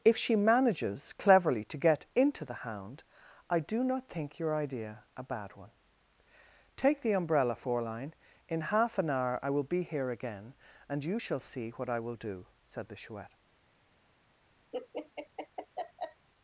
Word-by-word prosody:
"If 225 0 +8
she 230 - +4
manages 215 - +3
cleverly 180 - +6
to 150 - -5
get 155 0 +4
into 260 - +4
the 125 -2 -9
hound, 110 +5 -9 0.5
I 175 -1 +3
do 220 - -1
not 260 0 -1
think 155 -2 -8
your 160 -2 0
idea 115 -8 -5
a 130 - -8
bad 110 -6 -8
one." - - -19 1.0
"Take 280 +1 +3
the 230 - +1
umbrella, 155 - +3
fourline; 120 +3 -4 0.3
in 165 -1 -2
half 215 +6 +2
an 170 -5 +1
hour 125 -2 0
I 140 - -3
will 145 +1 +1
be 175 +6 -1
here 145 -7 -3
again, 115 -1 -8 0.3
and 145 0 -4
you 190 +9 -1
shall 230 - -1
see 125 -3 -3
what 125 +2 -7
I 120 -1 0
will 120 +1 -6
do," 100 -5 -9 0.2
said - - -10
the - - -12
Chouette. - - -12
145 Hz, 155 wpm, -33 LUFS, 120-190 Hz, 1.0 s, If